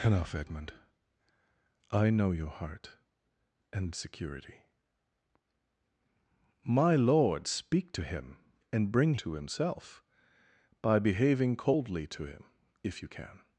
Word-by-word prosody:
"Enough, 100 -7 +2
Edmund; 75 -1 -8 1.2
I 105 +1 +4
know 105 -4 +3
your 80 -3 -4
heart, - - -12 0.7
and 95 -4 -5
security. 70 -4 -11 2.0
My 140 +8 +4
lord, 140 0 +4
speak 175 +2 -1
to - - -4
him, 70 -6 -9 0.3
and 105 -3 0
bring 140 +5 +4
to 80 -8 -6
himself, 70 -2 -5 0.8
by 110 -1 +4
behaving 125 +4 +3
coldly 115 - 0
to 80 - -9
him, 70 +1 -15 0.4
if - - -6
you - - -11
can." - - -15
105 Hz, 110 wpm, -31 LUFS, 80-130 Hz, 2.0 s, I